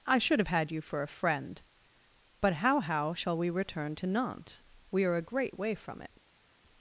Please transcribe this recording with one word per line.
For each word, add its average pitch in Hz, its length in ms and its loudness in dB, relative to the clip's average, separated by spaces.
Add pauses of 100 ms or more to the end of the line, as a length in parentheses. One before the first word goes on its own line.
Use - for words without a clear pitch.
"I 262 100 6
should 247 220 4
have 196 80 2
had 160 240 2
you 160 100 -4
for 147 220 -4
a 147 40 -4
friend! 147 540 -2 (800)
But 196 120 4
how 240 260 4
how 156 340 0
shall 170 240 0
we 175 140 0
return 160 460 -2
to 180 100 -2
Nantes? 190 520 -2 (300)
We 190 140 2
are 180 120 2
a 170 60 0
great 240 380 -4
way 208 160 -2
from - 260 -12
it." - 100 -14 (680)